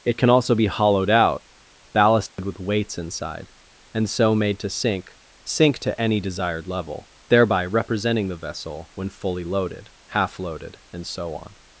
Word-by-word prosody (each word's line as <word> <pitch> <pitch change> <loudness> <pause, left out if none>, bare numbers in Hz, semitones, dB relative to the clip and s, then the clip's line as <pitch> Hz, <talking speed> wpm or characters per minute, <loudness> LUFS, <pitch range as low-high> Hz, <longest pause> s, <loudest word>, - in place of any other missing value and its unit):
It 120 -1 0
can 125 - +4
also 125 -1 +5
be 110 0 +3
hollowed 100 -1 +2
out, 115 +2 +5 0.5
ballasted 105 -3 +3
with 100 -1 -7
weights 105 +2 -2
inside, 85 -1 -7 0.5
and 110 -1 -1
so 110 0 +3
made 105 -2 +1
to 100 - -5
sink 95 -1 -3 0.3
sink 150 -5 +3
to - - -4
any 110 -2 +2
desired 90 -3 -4
level, 90 -5 -7 0.2
thereby 110 -6 +6
representing 115 +1 0
the 90 - -6
vessel 80 - -10
when 95 +1 -6
fully 95 -3 -5
loaded, 90 +1 -4 0.2
half - - -1
loaded - - -9
and 85 0 -11
so - - -7
on. - - -13
105 Hz, 165 wpm, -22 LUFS, 95-115 Hz, 0.5 s, thereby